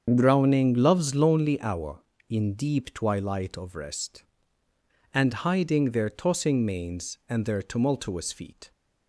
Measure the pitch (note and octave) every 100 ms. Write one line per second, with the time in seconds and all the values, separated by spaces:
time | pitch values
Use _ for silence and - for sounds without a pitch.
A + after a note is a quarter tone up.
0 | - B2 C3 C#3 C3+ C#3 C3 A#2+ C3+ F#3
1 | D3 C#3 D#3 D#3+ D3+ C#3+ A2+ F2 D2+ D2
2 | _ _ _ A2 G#2 G2+ D3 C#3+ - -
3 | A2 G2+ G2 G2 F#2 - F2+ F2 D2 -
4 | - - _ _ _ _ _ _ _ _
5 | _ C3+ C3+ A2 E3+ F#3 F3 D3+ C#3 A#2
6 | G#2+ - F3+ F3 D#3 C3+ A2 F#2 F2 F2
7 | - - _ A#2 G#2+ G#2 - A#2 C3 C3+
8 | - F2 - - E2 _ - _ _ _